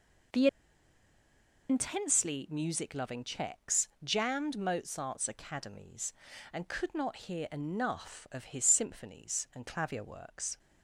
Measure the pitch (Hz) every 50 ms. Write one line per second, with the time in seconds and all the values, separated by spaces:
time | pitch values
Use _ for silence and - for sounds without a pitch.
0 | _ _ _ _ _ _ - 240 262 277 - _ _ _ _ _ _ _ _ _
1 | _ _ _ - _ _ _ _ _ _ _ _ _ - 262 247 - - - 392
2 | 415 320 - - - 165 147 135 131 - 156 151 156 165 160 - 160 - - 143
3 | 127 - 123 120 127 - - - 135 85 - _ _ - - - - - _ _
4 | 151 139 - 214 220 247 269 277 294 302 269 214 196 185 180 175 - - - -
5 | 139 131 - - - - - - - - 156 143 - 107 101 101 98 87 87 -
6 | - - - - - - - - - - - 165 175 _ - - - 349 - 320
7 | 277 254 - - - - 180 165 151 - - 143 147 156 180 214 254 226 117 82
8 | - - - - - - - 131 - - - 131 - - - - 226 185 - -
9 | - 104 - - - - - - - _ - 131 120 - - 175 160 147 - 110
10 | 107 110 - - - - _ - - - - - _ _ _ _